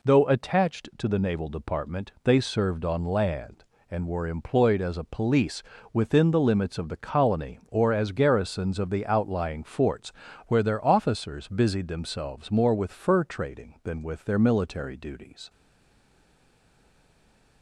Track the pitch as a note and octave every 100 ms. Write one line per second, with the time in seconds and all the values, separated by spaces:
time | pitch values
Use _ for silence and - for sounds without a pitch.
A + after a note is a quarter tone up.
0 | C3+ C#3 C#3 C3 - F#3 F3+ - - -
1 | A2 G2+ F#2+ E2+ D#2 D2+ - D#2+ C#2+ F2+
2 | G2 _ - C3 - - G2 E2 E2 E2+
3 | E2+ G2 G2+ D2+ A#1 - _ _ _ F2
4 | F2 E2+ E2 E2 - B2+ A#2+ G2+ F2+ F2
5 | - - A2+ C#3+ F2+ - - - - A2+
6 | A2 D3 E3 D#3+ C3 G#2 F#2+ - E2 -
7 | - D3 C3 F2 C2+ - _ A2 A2+ A2
8 | G#2+ F#2 C#3+ A#2 F#2 - F#2+ F#2 F#2 G2+
9 | G#2 A2 G2 F#2 E2 D#2 - - B2 -
10 | - - - - - A#2 G#2+ G#2+ C3+ G3+
11 | - G#2+ - D2 - F#2+ A#2 G2 F2 E2
12 | E2 - C#2+ C2+ - G#2 A#2+ G#2+ F#2+ -
13 | - F#3 D#3+ - D#2 B1+ B1 - E2+ E2
14 | D#2 D#2 - G2+ A#2 A2+ F2 E2 C#2 C2+
15 | C#2+ C2 - - - _ _ _ _ _
16 | _ _ _ _ _ _ _ _ _ _
17 | _ _ _ _ _ _